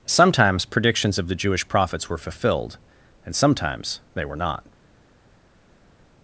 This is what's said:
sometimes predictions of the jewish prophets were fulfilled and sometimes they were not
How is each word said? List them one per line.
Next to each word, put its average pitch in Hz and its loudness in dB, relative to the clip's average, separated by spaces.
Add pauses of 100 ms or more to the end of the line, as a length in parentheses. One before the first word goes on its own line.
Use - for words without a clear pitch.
sometimes 110 4
predictions 110 0
of 87 -4
the 92 -2
jewish 92 -2
prophets 90 -2
were 82 -6
fulfilled 78 -4 (480)
and 85 -12
sometimes 73 -2 (120)
they 82 -6
were 71 -10
not 80 -6 (1600)